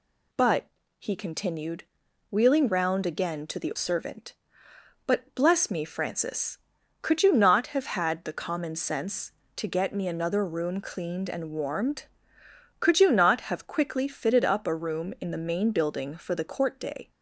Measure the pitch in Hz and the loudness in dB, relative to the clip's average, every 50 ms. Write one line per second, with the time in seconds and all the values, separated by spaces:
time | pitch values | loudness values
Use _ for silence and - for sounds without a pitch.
0 | _ _ _ _ _ _ _ - 254 233 175 - - _ _ _ _ _ _ _ | _ _ _ _ _ _ _ 2 4 4 4 2 0 _ _ _ _ _ _ _
1 | - - 196 - - 170 160 - - 185 165 156 151 160 170 175 - _ _ _ | -4 -4 -4 -4 -4 -6 -6 -4 -4 -4 -4 -4 -6 -6 -8 -8 -12 _ _ _
2 | _ _ _ _ _ _ - 208 226 247 285 320 302 220 185 180 180 185 185 196 | _ _ _ _ _ _ 2 4 4 6 6 6 4 2 2 2 2 2 0 0
3 | 180 180 147 - 185 170 160 147 151 - - 208 - 156 - - - - 175 165 | 0 -2 -2 -2 -2 -2 -2 -6 -6 -8 -8 -6 -4 -4 -4 -4 -4 -2 -2 -2
4 | - - - 214 _ - - _ _ _ _ - - - - - - - _ _ | -2 -6 -12 -10 _ -18 -20 _ _ _ _ -20 -20 -20 -20 -20 -20 -20 _ _
5 | _ - 254 - _ _ _ - 262 320 349 339 - - 190 160 151 - - - | _ 0 0 0 _ _ _ 2 4 4 4 4 0 -2 -2 -4 -4 -4 -4 -6
6 | 156 120 - - - - - - - - - _ _ _ _ _ _ _ _ _ | -6 -4 -4 -6 -6 -6 -6 -6 -8 -8 -10 _ _ _ _ _ _ _ _ _
7 | - - 320 320 - 381 339 226 202 185 180 220 240 - - 277 - - - 196 | -2 0 2 4 6 6 6 8 6 6 6 4 2 -2 -4 -4 -4 -2 -4 -2
8 | 170 160 165 170 _ 165 - - - - 170 175 175 160 160 151 - - 160 139 | -2 -2 -2 -4 _ -10 -10 -8 -6 -4 -4 -4 -4 -6 -6 -6 -6 -4 -4 -4
9 | 151 196 - - - - _ _ _ _ _ - - - - 180 190 - - 202 | -4 -6 -8 -10 -12 -14 _ _ _ _ _ -8 -6 -2 0 0 0 0 -2 -2
10 | 190 180 170 165 165 170 175 208 202 175 160 170 170 175 185 196 196 - - 190 | -2 -2 -2 -2 -2 0 0 0 0 0 -2 -2 -2 -2 -2 -4 -6 -6 -8 -6
11 | 175 170 175 185 190 190 - 170 165 156 151 156 147 135 147 175 226 277 294 - | -6 -4 -4 -4 -4 -4 -6 -6 -6 -6 -4 -4 -2 -2 -2 -2 -2 -2 -2 -4
12 | - _ _ _ _ _ _ _ - - - - _ _ _ _ - 339 320 - | -10 _ _ _ _ _ _ _ -20 -20 -20 -20 _ _ _ _ 2 2 6 6
13 | 381 370 254 196 175 180 233 - - - 185 - - - - - 285 - - 262 | 6 6 8 6 6 6 4 2 -2 -6 -6 -6 -6 -4 0 0 0 0 0 -4
14 | 269 277 - - - 226 240 247 - - 196 214 - 170 160 160 165 165 156 160 | -4 -4 -6 -2 0 4 4 4 4 4 0 0 0 -2 -2 -2 -2 -4 -4 -4
15 | 165 185 - _ - 175 165 160 165 165 170 180 208 226 214 190 156 151 147 143 | -4 -6 -8 _ -6 -4 -4 -4 -2 -2 0 0 0 2 2 2 0 0 -2 -4
16 | 135 139 156 165 - - 180 165 160 - - - 180 - - _ - - - - | -6 -6 -8 -10 -4 -4 -4 -4 -4 -8 -2 0 -2 -2 -2 _ -8 -8 -8 -10
17 | - _ _ _ | -14 _ _ _